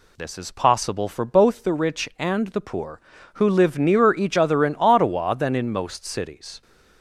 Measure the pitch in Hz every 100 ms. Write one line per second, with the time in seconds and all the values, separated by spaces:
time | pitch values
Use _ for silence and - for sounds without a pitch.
0 | _ - 82 - 90 - 131 120 - 101
1 | 104 - 120 185 226 220 196 151 160 160
2 | - - 165 196 208 202 - 95 78 78
3 | _ - - - 208 185 175 143 151 208
4 | 226 - 196 185 160 147 147 147 208 233
5 | 139 87 85 123 143 127 120 98 90 -
6 | - - 85 71 - - _ _ _ _